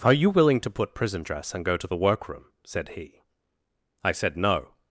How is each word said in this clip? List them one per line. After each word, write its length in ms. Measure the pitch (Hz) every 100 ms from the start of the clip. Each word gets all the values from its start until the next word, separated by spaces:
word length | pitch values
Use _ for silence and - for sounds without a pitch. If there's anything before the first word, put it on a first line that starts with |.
"Are 100 | 110
you 160 | 143 190
willing 300 | 185 156 127
to 80 | 123
put 260 | - 107
prison 280 | - 117 95
dress 300 | 80 73 -
and 100 | 90
go 140 | 85 87
to 100 | 92
the 80 |
workroom?" 500 | 87 98 110 - - _ _
said 240 | - - 80
he. 320 | - 78 _ _ _ _ _ _ _ _ _
I 80 | 92
said, 240 | 87 95
"No." 360 | 78 101 87 - _ _